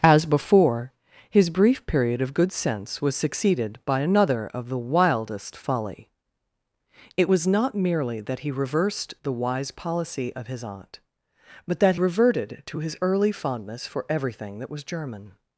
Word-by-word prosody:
As 155 0 +9
before, 145 -5 +4 0.4
his 200 -5 +6
brief 205 +10 +4
period 120 -4 0
of 130 +1 -2
good 175 +4 +2
sense 105 - -4
was 140 -2 0
succeeded 145 - 0
by 135 -1 +1
another 155 - +3
of 125 -1 -8
the 130 +1 -4
wildest 120 - +1
folly. 110 -7 -5 1.1
It 180 0 +3
was 185 -2 +3
not 210 +5 +2
merely 160 - -1
that 130 +5 -6
he 150 - -4
reversed 150 +9 -2
the 140 - -2
wise 130 +2 -3
policy 165 -7 -5
of 125 -3 -10
his 125 -1 -8
aunt, 100 -4 -13 0.7
but 175 +3 -3
that 190 -3 +6
reverted 185 0 +1
to 155 - -8
his 155 0 -5
early 195 +3 +3
fondness 125 - -6
for - - -7
everything 115 -9 -4
that 130 - -10
was 150 -1 -9
German. 125 - -9
145 Hz, 160 wpm, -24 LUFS, 120-180 Hz, 1.1 s, As